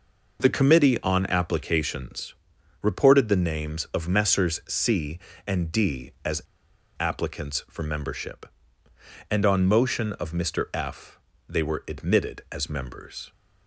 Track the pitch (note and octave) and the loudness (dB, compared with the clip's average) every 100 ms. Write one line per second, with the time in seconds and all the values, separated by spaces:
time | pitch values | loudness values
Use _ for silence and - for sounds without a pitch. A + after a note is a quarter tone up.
0 | _ _ _ _ C3 - C#3 E3 C#3+ B2 | _ _ _ _ 0 4 6 8 6 2
1 | F#2 F#2 F#2+ F2+ E2+ E2 - E2 D2 C2+ | 2 2 2 0 0 -2 0 -2 0 -6
2 | B1 - - - _ _ _ _ G#2 F#2 | -10 -12 -14 -18 _ _ _ _ -2 4
3 | C3+ C#3 A2 G2 E2 D#2 D2+ D#2 - E2+ | 6 6 4 0 0 -2 -6 -6 -6 -6
4 | E2 G2 G#2 - F2 - - - - G2 | 0 0 0 0 0 -2 -8 -4 0 0
5 | D2 E2 - - - F#2 E2 A2 G2+ C2 | -2 -10 -16 -14 -4 -2 -2 0 0 -2
6 | C2 _ D#2 D#2 - _ _ _ _ - | -12 _ -6 -6 -8 _ _ _ _ -6
7 | E2+ - D#2+ - D2 - - - D#2 D2+ | -4 -2 -6 -4 -8 -8 -10 -8 -4 -4
8 | C#2+ - - - - _ _ _ _ _ | -6 -8 -10 -12 -20 _ _ _ _ _
9 | - - - G#2+ G2+ F#2+ F#2 G#2+ B2+ - | -20 -20 -4 2 2 4 4 4 2 -2
10 | A2 - D#2+ E2+ F2 - - E2 C#2 - | -4 -6 -6 -4 -2 -4 -4 -4 -6 -10
11 | - _ _ _ - E2+ D2+ D#2 - D2 | -20 _ _ _ -6 -4 -2 -4 -6 -6
12 | E2 G#2 C2 - - D2+ - C#2+ B1+ G#1+ | 2 2 2 -12 -12 -8 -6 -6 -6 -12
13 | G1+ - - _ _ _ | -16 -18 -18 _ _ _